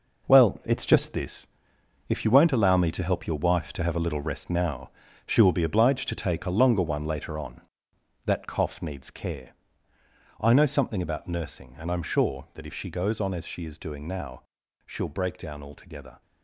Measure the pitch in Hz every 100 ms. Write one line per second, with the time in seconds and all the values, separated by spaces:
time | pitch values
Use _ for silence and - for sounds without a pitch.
0 | _ _ - 135 113 - - - - 156
1 | - 82 67 - - _ _ _ _ _
2 | _ - 110 127 165 123 98 92 87 -
3 | 85 90 - 78 85 87 - - 85 82
4 | 82 76 73 71 - 87 87 65 65 _
5 | _ _ - - 98 87 82 104 120 135
6 | - - 101 85 90 95 131 98 80 76
7 | 76 76 - 78 67 62 _ _ _ _
8 | _ _ - 98 - - 90 - 85 71
9 | - - 95 73 64 _ _ _ _ _
10 | _ _ _ _ 113 127 147 - - 101
11 | 82 78 - 87 78 - 67 65 85 87
12 | 82 - 107 67 - - 73 - 90 87
13 | 98 110 98 90 - - 80 76 80 73
14 | 76 92 69 64 _ _ _ _ - -
15 | 87 85 92 - 80 73 71 73 - 76
16 | 65 58 _ _